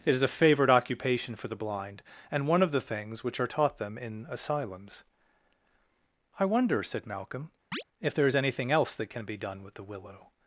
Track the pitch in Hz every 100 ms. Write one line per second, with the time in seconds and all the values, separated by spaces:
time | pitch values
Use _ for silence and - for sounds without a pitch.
0 | - 131 131 - 160 139 135 123 - 123
1 | 131 123 - 110 117 104 107 101 98 98
2 | - - - 147 143 175 185 139 - 107
3 | 107 113 123 - 123 - 147 - 104 113
4 | 120 107 113 127 - 147 117 92 101 -
5 | _ _ _ _ _ _ _ _ _ _
6 | _ _ _ - 196 226 247 120 98 110
7 | 107 98 95 131 160 _ _ 320 - _
8 | 165 - 139 135 135 - 123 156 139 -
9 | 110 120 110 104 104 98 98 - 98 101
10 | 98 95 - _